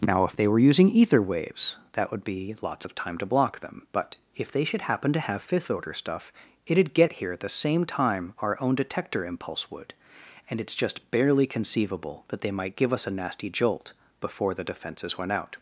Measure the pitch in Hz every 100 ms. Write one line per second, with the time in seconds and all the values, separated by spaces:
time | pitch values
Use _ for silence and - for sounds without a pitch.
0 | 101 92 90 - 104 113 135 147 190 220
1 | 233 131 95 87 - - - - _ -
2 | 98 104 101 95 95 107 82 78 90 -
3 | 92 85 95 131 127 - - - - 98
4 | - - _ - 123 135 151 214 - 113
5 | 139 151 147 101 - 175 - 95 76 -
6 | - 82 - - - _ - 135 160 -
7 | 165 - 92 87 98 - 147 165 170 -
8 | 127 95 87 - 104 101 131 131 135 -
9 | 175 104 87 87 - 78 - 71 - -
10 | _ - - - - 113 107 - 110 -
11 | _ 117 135 139 135 117 104 120 101 92
12 | 76 76 - 104 104 98 95 - 127 120
13 | - 95 90 - 101 - 117 92 - -
14 | _ _ - - 98 92 90 90 87 80
15 | 87 - 92 98 82 -